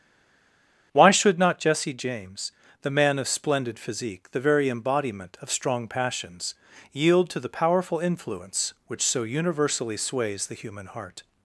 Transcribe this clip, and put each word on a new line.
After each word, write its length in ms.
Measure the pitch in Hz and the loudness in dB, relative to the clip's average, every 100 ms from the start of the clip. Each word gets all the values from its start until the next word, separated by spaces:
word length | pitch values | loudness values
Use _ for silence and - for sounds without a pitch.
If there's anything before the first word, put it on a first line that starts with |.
| _ _ _ _ _ _ _ _ _ | _ _ _ _ _ _ _ _ _
Why 180 | 139 180 | 8 8
should 280 | 196 208 175 | 10 4 4
not 200 | 180 - | 2 2
Jesse 340 | 160 156 160 | 0 0 -4
James, 580 | 123 127 120 95 98 - _ _ _ | -6 -8 -8 -12 -12 -14 _ _ _
the 80 | 143 | -2
man 260 | 139 143 139 | 4 4 2
of 120 | 127 | -2
splendid 500 | - 151 139 120 110 | -4 -2 -2 -2 -8
physique, 540 | - 104 120 92 - | -10 -8 -8 -10 -8
the 80 | 135 | -2
very 280 | 139 147 135 | 2 2 2
embodiment 680 | 120 123 139 139 101 90 - | -2 0 0 -2 -8 -14 -16
of 100 | 135 | -8
strong 360 | - 143 123 113 | -4 -2 -2 -4
passions, 680 | 131 127 - 95 87 - - _ - - | -4 -4 -4 -12 -12 -12 -12 _ -20 -16
yield 380 | 135 160 175 180 | 0 4 4 4
to 100 | 160 | -4
the 100 | 123 | -8
powerful 520 | - 165 185 180 165 | -2 2 2 0 -2
influence 720 | 175 175 - 95 95 - - _ _ | -2 -2 -6 -10 -8 -6 -6 _ _
which 160 | 117 | -4
so 200 | - 135 | -2 -2
universally 760 | 110 139 175 147 143 - 117 107 | -2 -2 -2 0 0 0 -4 -6
sways 500 | - 131 110 98 - | -4 -2 -2 -4 -8
the 80 | |
human 320 | 113 117 101 92 | -10 -12 -14 -14
heart? 360 | 120 95 - - _ | -14 -14 -16 -20 _